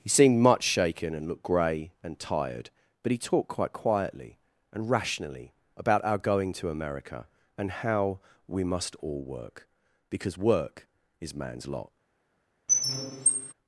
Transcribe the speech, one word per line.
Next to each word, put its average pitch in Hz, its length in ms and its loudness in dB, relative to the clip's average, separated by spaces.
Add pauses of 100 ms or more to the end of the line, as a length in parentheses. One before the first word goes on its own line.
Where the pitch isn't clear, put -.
He - 80 -10
seemed 127 300 8
much 123 240 8
shaken 85 500 0
and 78 140 -6
looked 82 160 -6
gray 82 480 2 (100)
and 82 160 -10
tired, 65 540 -6 (320)
but 117 80 -2
he 120 80 0
talked - 300 0
quite 95 220 -2
quietly 95 680 -2 (340)
and 110 160 -6
rationally 78 640 -4 (240)
about 107 260 4
our 104 140 2
going 98 360 0
to 90 160 -4
America, 73 580 -8 (300)
and 98 140 -4
how 98 480 -2 (280)
we 92 160 -2
must 90 340 -2
all 73 240 -6
work, 65 460 -12 (420)
because 98 280 -4
work 92 520 0 (320)
is 76 140 -10
man's 64 340 -8
lot. 58 240 -8 (1800)